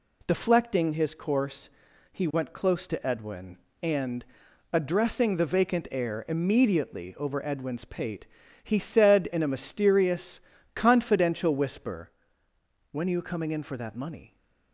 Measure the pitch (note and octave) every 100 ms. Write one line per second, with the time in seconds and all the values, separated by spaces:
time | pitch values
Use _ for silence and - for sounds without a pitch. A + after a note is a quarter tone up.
0 | _ _ - E3+ - A#3 A#3 F3+ E3 D#3
1 | D#3 - - C#3 C3+ - - _ _ _
2 | _ - E3+ D#3 - - F#3+ F3 - D#3+
3 | C3 A#2 G#2+ F#2 F#2 F#2 _ _ E3 D3
4 | C3 B2 - _ _ _ _ D#3+ C3+ F#3
5 | A3+ - A#3 F3+ D#3+ F#3 F#3 F3 - C3+
6 | A#2+ G#2+ - E3 F3+ A3+ B3 F3 B2 G2
7 | F2 - C#3+ C#3 D3 C#3+ B2+ B2 - -
8 | B2 G#2 - _ - - - G#3+ - A3+
9 | G#3 G3+ E3 E3+ D3+ C3 - - G3+ G3
10 | F3+ F3 - - _ _ _ - A3+ B3
11 | - G3 F3 E3 E3+ C#3 C#3 - A#2 E2+
12 | E2+ _ _ _ _ _ _ _ _ D3
13 | F3+ F3 E3+ E3+ D#3+ D#3 C#3+ B2+ A2+ A#2
14 | D3+ A2+ D#2 _ _ _ _